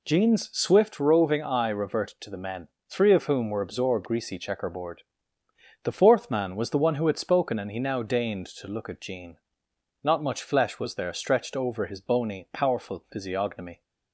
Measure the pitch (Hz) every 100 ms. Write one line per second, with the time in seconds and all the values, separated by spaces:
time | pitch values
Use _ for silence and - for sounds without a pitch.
0 | - 160 226 220 - - - 196 208 -
1 | 143 165 156 147 147 127 117 104 101 113
2 | 101 - - 95 95 92 82 _ _ -
3 | 208 185 - 139 110 104 95 - 127 117
4 | 90 117 - 90 - 98 92 90 87 85
5 | _ _ _ _ _ _ - _ - -
6 | 196 233 - 113 95 95 113 143 160 147
7 | 160 - - 180 175 110 101 110 135 131
8 | 110 123 117 101 90 - - 107 - 90
9 | - 92 87 - _ _ _ _ _ _
10 | 143 156 151 117 - 139 95 - 120 -
11 | 90 - - 127 - 135 127 113 95 98
12 | - 123 113 95 - - 139 120 - 92
13 | _ 107 95 92 101 - 90 85 _ _
14 | _